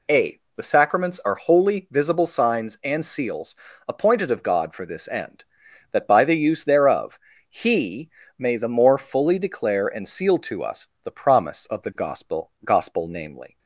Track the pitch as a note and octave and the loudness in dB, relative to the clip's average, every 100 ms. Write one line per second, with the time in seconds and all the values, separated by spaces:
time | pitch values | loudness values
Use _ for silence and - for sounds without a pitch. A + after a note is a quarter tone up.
0 | - D3 E2 - _ - - D3 D3+ F#3 | 2 2 2 -6 _ -10 2 4 4 0
1 | F3+ F3+ - G2 - E3+ G3 G3+ _ C#3 | -4 -4 -4 -4 4 4 4 -2 _ -2
2 | D3 E3+ E3 - A#2 A#2 A2 - C3+ D3+ | 0 0 0 0 0 0 -6 -8 -6 -4
3 | D#3 - A#2 D2+ - - - - - - | -4 -4 -6 -6 -10 -14 -20 -14 -12 0
4 | G#3 A#3 D#3 A2+ G#2 F2 D#2+ - F2 D#2+ | 2 2 0 -2 0 0 -2 -10 -12 -10
5 | - A2+ E2 - - _ - - _ G#2 | -8 -8 -8 -16 -20 _ -20 -20 _ -4
6 | - G#2+ C#3+ E3 D3+ D#3+ - C#3+ C#3 F#2 | 4 4 6 2 0 0 2 4 4 2
7 | G#1 - _ _ _ - A#3 A3 G2+ G#2 | -4 -18 _ _ _ -4 0 0 -2 -8
8 | D#3+ _ - _ B2+ A#2 A#2 A#2+ B2 C3 | -16 _ -20 _ -4 -2 -2 4 6 4
9 | - C3+ D3 F#3 F#3+ - A2+ G2+ G2+ - | 0 0 0 0 -2 -4 -2 0 -2 -4
10 | F#2+ - F#3+ F3 - G2 A#1 - - _ | -8 -2 0 0 -2 -6 -6 -8 -14 _
11 | - - - B2+ D#2+ - - G#2+ - - | -16 -4 4 4 2 -10 -8 -8 -8 -6
12 | E2 C2 - D#2+ - _ - G2 - F2 | -6 -6 -6 -8 -8 _ 0 0 2 -6
13 | E2 E2+ D2+ C2 B1+ _ | -6 -8 -10 -14 -20 _